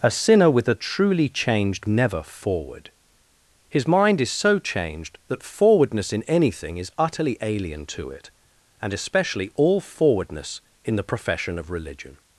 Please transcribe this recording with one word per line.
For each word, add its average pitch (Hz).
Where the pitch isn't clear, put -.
A 123
sinner 202
with 120
a 120
truly 180
changed 101
never 107
forward. 71
His 135
mind 196
is 117
so 208
changed 80
that -
forwardness 143
in 110
anything 117
is 90
utterly 156
alien 92
to 67
it, -
and 101
especially 104
all 175
forwardness 92
in 113
the 98
profession 92
of 76
religion. 78